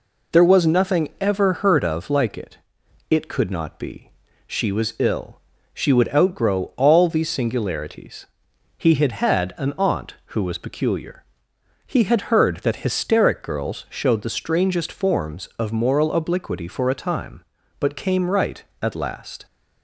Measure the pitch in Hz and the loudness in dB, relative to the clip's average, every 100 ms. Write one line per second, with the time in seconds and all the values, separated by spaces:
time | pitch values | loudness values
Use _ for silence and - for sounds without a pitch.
0 | _ _ _ 165 175 190 165 175 190 180 | _ _ _ 4 8 6 6 2 2 0
1 | 156 - 196 196 196 175 202 165 90 80 | -2 -2 -2 2 0 2 2 2 2 -2
2 | - 139 120 - - - _ _ _ _ | -2 0 0 -4 -14 -18 _ _ _ _
3 | _ 156 - - 98 90 76 _ 69 50 | _ -2 0 -2 -2 -2 -4 _ -10 -10
4 | - _ _ _ _ - 107 101 110 - | -18 _ _ _ _ -4 -2 0 -2 0
5 | 123 82 - - _ _ _ - - 123 | -2 -2 -6 -18 _ _ _ -4 2 4
6 | 120 139 185 185 113 95 - - 139 165 | 4 4 2 2 0 0 -4 2 4 6
7 | 175 160 160 - 120 120 101 78 76 - | 4 0 -2 -2 -2 -2 -2 -4 -6 -12
8 | - - - _ _ _ _ _ 160 135 | -16 -20 -20 _ _ _ _ _ 2 2
9 | 143 107 226 110 90 - 139 - 190 82 | 0 0 0 0 -2 -4 -6 0 0 0
10 | - - _ 110 92 87 110 - 127 92 | -6 -20 _ -4 -2 -4 -10 -4 -2 -2
11 | 64 - _ _ _ _ _ _ _ 247 | -6 -18 _ _ _ _ _ _ _ 0
12 | 190 220 - 226 110 80 117 - 131 - | 2 0 2 2 2 2 -4 -2 -4 -4
13 | - 226 180 - - 73 71 - - - | 0 2 2 0 -6 -4 -4 -8 -12 -2
14 | 135 110 110 - - 165 190 175 - - | 0 0 -2 -6 -2 0 0 -2 -6 -4
15 | 190 131 78 78 - - 110 110 120 139 | -2 0 -4 -8 -12 -6 -4 0 0 2
16 | 156 170 165 180 - 87 87 - 127 135 | 0 0 -2 -4 -4 -6 -6 -2 -2 -2
17 | 185 147 65 - _ _ _ _ 143 - | -4 -4 -6 -16 _ _ _ _ -4 -2
18 | - 185 180 196 92 65 _ _ 110 92 | -2 0 0 0 -2 -6 _ _ -4 -2
19 | 69 - - - - _ _ _ | -6 -6 -16 -18 -20 _ _ _